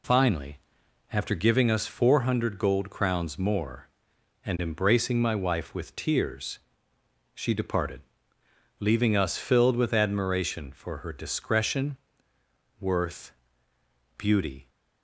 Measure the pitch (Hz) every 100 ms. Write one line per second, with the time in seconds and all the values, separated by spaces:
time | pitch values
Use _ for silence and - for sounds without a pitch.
0 | - 127 131 80 69 71 _ _ _ _
1 | _ 107 - 90 104 113 120 110 - -
2 | 120 139 123 123 117 98 101 98 95 -
3 | 98 90 82 - 95 101 71 64 - _
4 | _ _ _ _ 113 87 85 80 95 117
5 | - 120 120 107 92 85 - 90 80 -
6 | - 147 73 64 - - _ _ _ _
7 | _ _ _ - - 107 - 95 65 65
8 | _ _ _ _ _ _ _ _ 104 113
9 | 117 104 92 - - 123 123 120 117 113
10 | 104 101 95 92 87 - 71 - - 76
11 | 82 76 73 - - 110 110 139 143 139
12 | _ _ _ _ _ _ _ _ 95 90
13 | 85 - - _ _ _ _ _ _ _
14 | _ - 104 104 78 67 - _ _ _